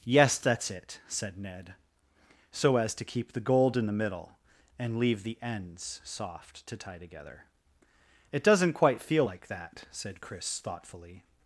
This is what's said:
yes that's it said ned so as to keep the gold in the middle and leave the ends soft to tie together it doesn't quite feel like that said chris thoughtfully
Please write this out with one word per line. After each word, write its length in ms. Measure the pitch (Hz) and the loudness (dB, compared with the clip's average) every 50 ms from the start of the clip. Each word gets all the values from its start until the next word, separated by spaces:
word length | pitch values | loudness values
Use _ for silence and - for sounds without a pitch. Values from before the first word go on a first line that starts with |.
| _ | _
yes 340 | 117 123 143 147 127 - | 6 8 8 8 8 6
that's 340 | - - 135 120 - - - | 0 2 0 0 0 -2 -8
it 280 | 101 90 - - - - _ | -8 -10 -12 -18 -20 -20 _
said 300 | - - - 110 98 87 | -10 -8 -6 -6 -8 -8
ned 380 | 98 101 95 92 90 - - 95 _ _ _ _ _ _ _ _ _ _ _ - _ _ _ | -10 -10 -10 -10 -12 -16 -18 -20 _ _ _ _ _ _ _ _ _ _ _ -20 _ _ _
so 260 | - - - 143 131 | -6 2 2 4 4
as 160 | 120 113 110 - | 4 2 0 -4
to 100 | - 113 | -8 -10
keep 280 | - - 120 113 - - | -6 -4 -6 -6 -4 -6
the 60 | 123 | -6
gold 380 | 104 131 131 131 131 131 117 | 2 4 6 6 6 6 4
in 80 | 123 113 | 2 0
the 60 | 107 104 | 0 0
middle 440 | 104 110 104 92 87 82 - - _ _ _ _ _ _ _ _ | 0 -2 -2 -4 -8 -12 -16 -20 _ _ _ _ _ _ _ _
and 200 | - 123 117 113 | -8 -6 -4 -2
leave 260 | 117 120 120 113 101 95 | 0 2 2 0 0 -4
the 140 | 113 113 _ | -10 -10 _
ends 600 | 117 120 117 104 92 87 85 90 - - - - - | -8 -8 -6 -8 -8 -12 -14 -14 -12 -12 -12 -12 -14
soft 640 | - - - 107 90 85 82 - - _ - _ | -14 -10 -8 -8 -8 -10 -14 -18 -20 _ -20 _
to 100 | - 117 | -14 -14
tie 200 | - - 104 90 | -12 -12 -14 -14
together 480 | 85 87 85 85 78 73 73 - - - _ _ _ _ _ _ _ _ _ _ _ _ _ _ _ _ _ | -14 -16 -16 -16 -16 -14 -16 -16 -18 -20 _ _ _ _ _ _ _ _ _ _ _ _ _ _ _ _ _
it 120 | - 143 - | -6 2 6
doesn't 300 | 208 214 180 180 175 147 | 6 6 6 6 2 4
quite 280 | - 170 143 123 - | 6 4 4 4 2
feel 240 | - - 156 156 139 | -2 2 4 4 4
like 240 | 104 92 90 - | 2 0 -10 -12
that 380 | - 104 90 82 82 - - - - | -12 -10 -10 -10 -14 -16 -20 -20 -16
said 300 | - - - 101 92 - | -14 -12 -12 -12 -12 -12
chris 380 | - - - 87 - - - - | -14 -14 -12 -10 -8 -8 -10 -8
thoughtfully 680 | - - 90 87 - - - 87 85 85 90 92 _ _ _ _ _ | -8 -8 -8 -8 -12 -18 -18 -18 -18 -18 -20 -20 _ _ _ _ _